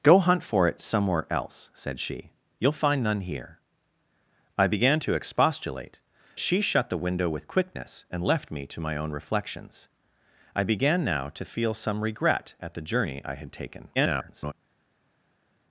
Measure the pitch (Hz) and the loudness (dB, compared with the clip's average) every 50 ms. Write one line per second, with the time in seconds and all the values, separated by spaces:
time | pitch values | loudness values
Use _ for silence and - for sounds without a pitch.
0 | - 143 170 196 170 180 180 165 - - - 98 87 85 - - - - - 104 | 10 10 8 8 8 4 2 2 0 0 2 4 4 4 2 -2 -4 0 2 2
1 | 101 98 87 80 - - 85 73 - - - - - - _ - - - 67 64 | 2 4 2 0 0 0 -2 -2 -2 -4 -12 -14 -14 -14 _ -10 -8 -8 -6 -6
2 | - - 65 64 - - _ _ _ _ _ _ 107 135 151 - - 143 143 139 | -6 -6 -6 -8 -10 -16 _ _ _ _ _ _ 0 0 2 2 0 0 2 2
3 | 120 107 107 101 92 90 78 64 - - 82 _ _ _ _ _ _ _ _ _ | 0 0 0 -2 -2 -4 -6 -6 -8 -12 -18 _ _ _ _ _ _ _ _ _
4 | _ _ _ _ _ _ _ _ _ _ _ - 98 92 104 95 117 131 151 156 | _ _ _ _ _ _ _ _ _ _ _ 2 4 4 4 4 4 4 4 2
5 | - - 87 78 - - - - 135 160 - - - 78 65 65 62 - - _ | 2 0 0 0 -2 -2 2 2 2 2 2 -4 -6 -6 -6 -6 -10 -12 -16 _
6 | _ _ _ _ _ _ _ - - - 175 208 202 - - 131 120 - 98 80 | _ _ _ _ _ _ _ -6 -2 0 0 0 0 2 0 0 0 0 -2 -2
7 | 85 90 90 87 90 85 78 76 - - - 185 180 185 _ - - - - - | 0 0 0 2 0 0 0 -2 -6 0 0 0 0 0 _ -12 -10 -10 -12 -14
8 | - _ - 87 87 107 151 147 - - 80 71 69 - - 85 80 78 78 73 | -10 _ -6 -2 0 0 0 0 -2 -6 -8 -8 -8 -8 -8 -6 -4 -2 -2 -2
9 | 78 78 73 73 - - 107 104 - - - - 52 - - - - _ _ _ | -2 -4 -4 -6 -4 -2 -2 -2 -2 -4 -12 -12 -14 -14 -16 -16 -18 _ _ _
10 | _ _ _ _ _ _ _ _ _ _ _ - 101 92 110 98 127 143 165 185 | _ _ _ _ _ _ _ _ _ _ _ -2 2 2 2 2 2 2 2 2
11 | 160 101 78 71 67 71 - - 90 - - 120 117 113 110 - - 113 104 107 | 2 0 0 0 -2 -6 -8 -10 -10 -8 -4 -2 -2 -2 -2 -2 -2 -2 -2 0
12 | 107 110 107 - 156 165 131 - - - - _ 92 85 _ 87 78 - 110 123 | -2 -4 -4 0 0 0 0 0 -4 -10 -14 _ -12 -8 _ -8 -6 -2 0 0
13 | 113 80 67 69 - 69 69 71 80 - - - 69 - - - - - _ 131 | 0 -2 -4 -6 -6 -6 -8 -8 -8 -12 -10 -10 -10 -10 -10 -16 -18 -4 _ 0
14 | 143 95 76 67 - - - - - 73 - _ _ _ _ _ _ _ _ _ | 0 2 0 -2 -4 -8 -12 -8 -8 -8 -8 _ _ _ _ _ _ _ _ _
15 | _ _ _ _ _ _ _ _ _ _ _ _ _ _ | _ _ _ _ _ _ _ _ _ _ _ _ _ _